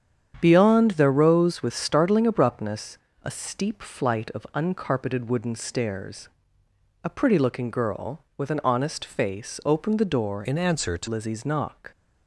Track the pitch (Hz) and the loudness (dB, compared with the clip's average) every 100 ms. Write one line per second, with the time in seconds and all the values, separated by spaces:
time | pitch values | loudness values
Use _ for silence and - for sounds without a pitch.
0 | _ _ _ - 170 170 214 226 226 160 | _ _ _ 0 6 8 8 6 4 4
1 | 139 135 156 170 175 - 123 - - 151 | 4 6 6 6 2 0 -6 -4 0 2
2 | 175 214 226 214 123 - 107 107 - - | 4 2 2 2 2 0 -8 -8 -10 -20
3 | _ _ - - - - 202 220 - - | _ _ -12 -10 -12 -6 -6 -6 -16 -4
4 | 127 113 110 110 - 147 170 185 - 131 | -2 -2 -4 -12 -8 -4 -2 -4 -2 -2
5 | 131 123 117 123 120 113 - 131 113 95 | 0 -4 -2 -2 -2 -8 -6 -4 -4 -6
6 | 98 - - _ _ _ _ _ _ _ | -10 -16 -20 _ _ _ _ _ _ _
7 | 170 - - 185 127 - 120 123 113 - | -10 -2 2 4 2 0 -6 -2 -2 -4
8 | 98 151 _ - 143 151 127 123 147 - | -8 -10 _ -10 -6 -2 0 0 -2 -6
9 | - - 107 95 - - - 156 - 214 | -10 -4 -4 -4 -12 -6 -2 0 0 -2
10 | 202 139 107 101 107 147 180 160 - 87 | 0 0 -2 -6 -4 -2 0 -2 -2 -4
11 | - 113 110 110 139 151 104 - - _ | -4 -6 -4 -6 -4 -4 -4 -10 -20 _
12 | _ _ | _ _